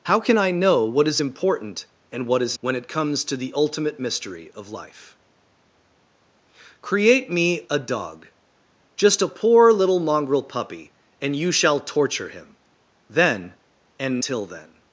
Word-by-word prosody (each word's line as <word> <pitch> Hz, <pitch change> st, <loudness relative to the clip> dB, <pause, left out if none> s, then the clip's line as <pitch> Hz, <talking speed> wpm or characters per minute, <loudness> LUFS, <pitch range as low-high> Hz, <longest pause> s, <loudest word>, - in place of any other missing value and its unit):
How 200 Hz, +5 st, +3 dB
can 230 Hz, +1 st, +2 dB
I 200 Hz, -3 st, +2 dB
know 180 Hz, -5 st, +2 dB
what 135 Hz, +7 st, +1 dB
is 155 Hz, 0 st, +1 dB
important 135 Hz, -, -4 dB, 0.2 s
and 125 Hz, +1 st, -7 dB
what 125 Hz, +1 st, 0 dB
is 120 Hz, 0 st, -2 dB
when 130 Hz, +1 st, -3 dB
it 125 Hz, -, -9 dB
comes 145 Hz, -3 st, -2 dB
to 140 Hz, -2 st, -5 dB
the 130 Hz, +1 st, -8 dB
ultimate 150 Hz, +1 st, -2 dB
mystery 120 Hz, -9 st, -7 dB
of -, -, -17 dB
life? -, -, -17 dB, 1.7 s
Create 230 Hz, +4 st, +3 dB
me 175 Hz, -1 st, +1 dB
a 145 Hz, 0 st, 0 dB
dog 130 Hz, -, -8 dB, 0.7 s
just 200 Hz, 0 st, +4 dB
a 190 Hz, -, +2 dB
poor 230 Hz, +3 st, +6 dB
little 190 Hz, -3 st, +2 dB
mongrel 150 Hz, -4 st, 0 dB
puppy -, -, -10 dB, 0.3 s
and 140 Hz, 0 st, -3 dB
you 165 Hz, +5 st, -2 dB
shall 155 Hz, -4 st, +3 dB
torture 145 Hz, +1 st, -2 dB
him; -, -, -20 dB, 0.5 s
then, 90 Hz, -1 st, +1 dB, 0.4 s
and 130 Hz, -2 st, -3 dB
till 125 Hz, -6 st, -4 dB
then. -, -, -18 dB
150 Hz, 155 wpm, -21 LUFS, 130-185 Hz, 1.7 s, poor